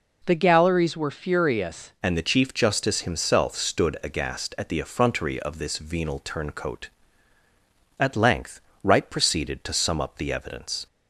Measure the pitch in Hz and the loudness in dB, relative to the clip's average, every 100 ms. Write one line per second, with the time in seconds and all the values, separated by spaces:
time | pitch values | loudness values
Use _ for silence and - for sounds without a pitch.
0 | _ _ - 170 185 165 180 180 170 165 | _ _ -2 2 6 6 6 4 2 0
1 | 147 - - 180 165 113 85 - - _ | -6 -6 -2 2 2 0 -2 -8 -20 _
2 | 95 85 - 131 135 - 113 - 110 95 | -2 0 2 2 2 2 2 2 -2 -2
3 | - 82 - 113 65 - - - 85 71 | -4 -4 2 2 2 -2 -4 0 0 0
4 | 76 78 65 - - - 104 80 69 - | -6 -4 -4 -6 -8 -8 -4 -4 -4 0
5 | 123 - 80 65 76 78 73 - 78 85 | 2 2 -4 -4 -8 -6 -6 -6 -6 -4
6 | 78 71 - 82 76 - 67 60 - _ | -4 -6 -6 -6 -6 -6 -8 -8 -14 _
7 | _ _ _ _ _ _ _ _ _ - | _ _ _ _ _ _ _ _ _ -2
8 | 135 107 117 76 - - _ _ 95 110 | -2 4 4 2 -6 -18 _ _ 4 4
9 | - 160 - 85 71 67 - 80 - 80 | 4 0 0 0 -4 -6 -4 -2 0 0
10 | 67 - 71 65 - 65 - - - _ | -2 -4 -4 -4 -6 -12 -8 -8 -10 _